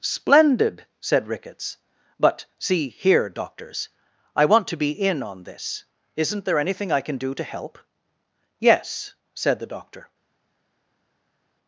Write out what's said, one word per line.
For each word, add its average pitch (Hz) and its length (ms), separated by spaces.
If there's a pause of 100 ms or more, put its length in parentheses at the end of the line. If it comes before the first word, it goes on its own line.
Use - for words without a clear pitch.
"Splendid!" 233 840 (140)
said 120 280
Ricketts. - 500 (420)
"But, - 260 (140)
see 165 300
here, 135 400
doctors, 87 600 (460)
I 151 100
want 196 220
to 160 100
be 147 140
in 175 320
on 95 200
this. - 420 (300)
Isn't 190 300
there 170 140
anything 180 320
I 143 100
can 143 160
do 131 160
to 151 100
help?" - 360 (800)
"Yes," - 540 (200)
said 127 260
the 113 60
doctor. 95 440 (1600)